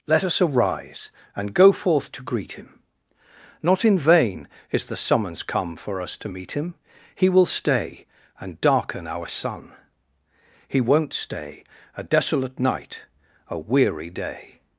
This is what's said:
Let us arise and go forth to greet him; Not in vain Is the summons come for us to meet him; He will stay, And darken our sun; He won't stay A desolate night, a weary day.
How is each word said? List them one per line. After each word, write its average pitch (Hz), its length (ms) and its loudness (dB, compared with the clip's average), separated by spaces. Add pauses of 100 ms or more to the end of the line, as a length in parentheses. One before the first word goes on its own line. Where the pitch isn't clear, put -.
Let - 160 4
us 180 180 -2
arise 98 720 0 (240)
and 101 180 -6
go 196 180 8
forth 170 420 0
to 131 100 -14
greet 113 300 -6
him; - 280 -18 (800)
Not 185 240 2
in 202 140 4
vain 131 480 4 (240)
Is 120 140 0
the 113 120 -8
summons 101 460 0
come 90 320 -4
for 95 260 -6
us 87 160 -8
to - 120 -10
meet 92 260 -10
him; 165 220 -6 (380)
He 185 160 2
will 185 160 6
stay, 95 600 -2 (340)
And 92 220 -10
darken 107 460 0
our 85 200 -6
sun; - 460 -8 (960)
He 135 120 0
won't 143 340 2
stay 76 500 -10 (340)
A 101 60 -8
desolate 131 560 0
night, 110 460 -4 (440)
a 90 80 -6
weary 87 520 0
day. 90 500 -10 (180)